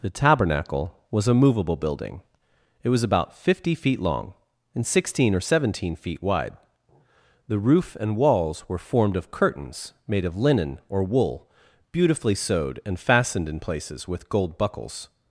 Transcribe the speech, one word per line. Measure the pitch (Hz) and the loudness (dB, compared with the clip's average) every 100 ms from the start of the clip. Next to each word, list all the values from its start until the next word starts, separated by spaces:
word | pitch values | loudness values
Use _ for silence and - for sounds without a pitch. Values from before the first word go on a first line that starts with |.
The | 101 | -8
Tabernacle | - 143 147 90 73 - 69 78 _ _ | 0 2 4 2 0 -2 -6 -6 _ _
was | 107 104 | -2 2
a | |
movable | 120 139 113 85 | 6 6 4 -2
building. | 78 78 71 52 92 _ _ _ _ _ _ | -2 -4 -4 -8 -12 _ _ _ _ _ _
It | 117 | 0
was | 123 | 0
about | 113 95 - - | 2 0 0 -4
fifty | - 185 170 | -2 -2 -2
feet | 160 135 127 | -2 -2 0
long | 90 65 50 - _ _ _ | 0 -2 -6 -18 _ _ _
and | 123 | -6
sixteen | 117 185 - - 120 | 0 0 0 2 2
or | 92 | 2
seventeen | - 160 131 - 90 | 2 2 2 -2 -6
feet | 80 92 80 | -6 -8 -6
wide. | 95 90 60 - _ _ _ _ _ _ _ _ - | -2 -2 -4 -12 _ _ _ _ _ _ _ _ -4
The | 107 | 0
roof | 107 170 175 - | 4 2 2 -6
and | 107 107 | -4 2
walls | 147 107 82 - - | 2 4 0 -4 -8
were | 90 | -8
formed | - 123 104 | 0 2 2
of | 90 - | 0 -6
curtains | - 190 - 67 - - _ - | 0 0 0 -12 -12 -16 _ -4
made | 101 | -2
of | 87 | -2
linen | 87 139 127 76 67 _ | 0 2 2 0 -8 _
or | 98 | -4
wool | 95 127 90 62 _ _ _ _ _ | 0 0 0 -4 _ _ _ _ _
beautifully | 165 175 156 117 | 0 2 2 0
sewed | 98 - 90 71 65 | -2 0 -2 -2 -6
and | - 90 | -8 -4
fastened | - 120 123 95 78 | 4 4 4 -2 -4
in | 80 | -6
places | - 76 - 67 - | -4 -6 -6 -12 -8
with | 87 - | -8 -2
gold | 104 90 78 | -2 -2 -2
buckles. | 104 - 55 - - _ _ | -4 -4 -12 -14 -18 _ _